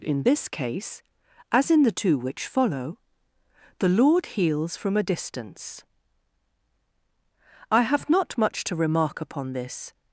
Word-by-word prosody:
In 140 -3 -2
this 285 - +2
case, 175 - -6 0.5
as 265 +6 +4
in 315 -3 +7
the 240 - +4
two 175 -8 +1
which 130 +2 -6
follow, 175 - -1 0.8
the 185 - +2
Lord 285 - +5
heals 165 -4 -1
from 200 0 -2
a 210 - +2
distance. 130 - -7 1.9
I 225 +3 +6
have 285 +5 -1
not 360 -2 +2
much 220 -2 0
to 180 - -2
remark 160 -1 0
upon 140 -4 -7
this. 125 -1 -8
180 Hz, 135 wpm, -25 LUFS, -, 1.9 s, in